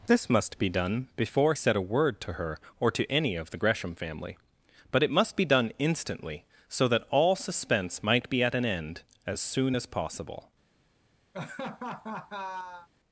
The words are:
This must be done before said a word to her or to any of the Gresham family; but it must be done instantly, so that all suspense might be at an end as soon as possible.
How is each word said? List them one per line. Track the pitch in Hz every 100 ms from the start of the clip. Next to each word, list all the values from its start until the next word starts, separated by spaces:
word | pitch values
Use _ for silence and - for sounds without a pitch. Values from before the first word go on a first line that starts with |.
| -
This | 240 -
must | 117 - -
be | 98
done | 90 90 113 131
before | - 110 - 151
said | 151 123 104
a |
word | 92 123 151 107
to | -
her | 90 82 78 - _
or | 120
to | - -
any | 139 151 85
of | 80
the | -
Gresham | 104 113 90
family; | 82 82 78 87 - _ _ _ _ _
but | 131
it | 143
must | 151 226 -
be | 170
done | 135 113 -
instantly, | 147 165 - 98 - 76 _ _ _
so | - 127
that | 117 -
all | 135 170 190
suspense | - - - 113 90 -
might | 107 120 -
be | 127
at | 120 127
an | 120
end | 90 78 80 _ _ -
as | 87
soon | - - 131
as | 127 -
possible. | 101 80 - 78 - - _ _ _ _ _ _ _ _ - - - 254 - 247 - 220 214 - 208 190 185 185 180 175 _ _